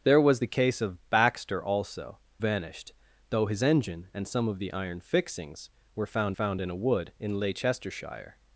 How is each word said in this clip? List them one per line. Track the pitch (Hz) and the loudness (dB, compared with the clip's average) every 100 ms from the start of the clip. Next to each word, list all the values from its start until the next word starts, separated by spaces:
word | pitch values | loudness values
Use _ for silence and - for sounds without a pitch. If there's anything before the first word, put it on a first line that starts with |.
There | 131 147 | 6 6
was | 143 127 | 6 4
the | 123 | 0
case | - 127 123 | 2 2 2
of | 104 90 _ | -4 -6 _
Baxter | 110 120 - - 92 | 4 4 2 -6 -6
also, | 92 101 92 - 64 - _ _ | 0 -2 -2 -8 -10 -14 _ _
vanished, | 107 104 80 - - _ _ _ _ | 0 0 -4 -12 -18 _ _ _ _
though | 113 104 | 0 0
his | 104 | 2
engine | 131 156 113 85 90 | 4 4 2 -8 -10
and | 101 98 | -10 -4
some | 123 113 | -2 -2
of | 98 | -2
the | 98 | -4
iron | 92 95 87 | -4 -4 -6
fixings | - 180 - - 76 - - _ _ | 0 0 0 -10 -10 -12 -18 _ _
were | - 104 | -8 -4
found | 113 104 | 0 -2
found | 95 104 95 | 0 -2 -2
in | 92 | -4
a | |
wood | 90 120 107 82 _ | -2 0 0 -2 _
in | 107 101 | -4 -2
Leicestershire. | 101 95 127 127 95 - - - - _ _ | -2 0 -2 -2 -6 -10 -10 -12 -14 _ _